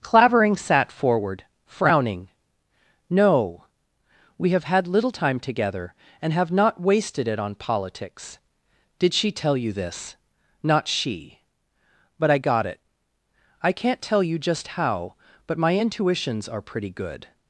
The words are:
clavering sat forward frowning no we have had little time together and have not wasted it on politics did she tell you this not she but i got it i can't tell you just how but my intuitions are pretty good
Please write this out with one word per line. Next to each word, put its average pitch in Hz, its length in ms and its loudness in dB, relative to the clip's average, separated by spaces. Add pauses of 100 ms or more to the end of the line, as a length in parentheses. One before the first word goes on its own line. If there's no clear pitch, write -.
clavering 226 560 6
sat - 340 2
forward 104 540 -2 (200)
frowning 120 640 0 (800)
no 156 560 2 (720)
we 180 120 0
have 175 140 0
had 185 240 0
little 208 240 0
time 139 300 -2
together 101 540 -4 (280)
and 160 120 -2
have 170 180 0
not 202 300 2
wasted 190 460 0
it 110 120 -2
on 104 160 -4
politics - 840 -6 (580)
did 180 160 2
she 214 180 0
tell 143 260 0
you 113 160 -2
this 92 420 -8 (480)
not 151 240 2
she - 540 -6 (800)
but 156 120 2
i 143 80 4
got 120 280 0
it 92 140 -10 (840)
i 180 100 0
can't 247 300 -2
tell 208 200 0
you 165 160 -2
just 160 300 -4
how 101 460 -4 (320)
but 156 120 -4
my 165 180 2
intuitions 180 720 -2
are 110 140 -8
pretty 101 280 -8
good 90 380 -10 (220)